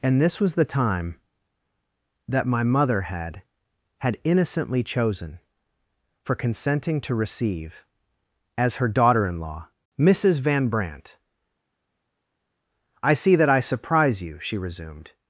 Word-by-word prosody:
And 130 Hz, 0 st, +2 dB
this 170 Hz, +4 st, +2 dB
was 195 Hz, -6 st, 0 dB
the 160 Hz, -, +3 dB
time 95 Hz, -, -3 dB, 1.1 s
that 130 Hz, 0 st, -1 dB
my 120 Hz, -1 st, 0 dB
mother 125 Hz, -3 st, +1 dB
had 85 Hz, -3 st, -10 dB, 0.6 s
had -, -, -3 dB
innocently 160 Hz, -7 st, +1 dB
chosen 100 Hz, -, -4 dB, 0.8 s
for -, -, -3 dB
consenting 145 Hz, -, -1 dB
to 125 Hz, -, -4 dB
receive 105 Hz, -7 st, -4 dB, 0.7 s
as 120 Hz, -1 st, 0 dB
her 125 Hz, -, 0 dB
daughter 115 Hz, -1 st, +3 dB
in 85 Hz, -2 st, -7 dB
law 80 Hz, 0 st, -12 dB, 0.3 s
Missus 185 Hz, +1 st, +5 dB
Van 140 Hz, -2 st, 0 dB
Brandt! 95 Hz, -11 st, -6 dB, 1.9 s
"I 150 Hz, +4 st, +4 dB
see 185 Hz, +6 st, +7 dB
that 160 Hz, -4 st, +4 dB
I 135 Hz, -1 st, +5 dB
surprise 130 Hz, -, +1 dB
you," 80 Hz, -3 st, -12 dB
she 110 Hz, -, -5 dB
resumed. 85 Hz, -4 st, -10 dB
120 Hz, 125 wpm, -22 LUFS, 90-145 Hz, 1.9 s, see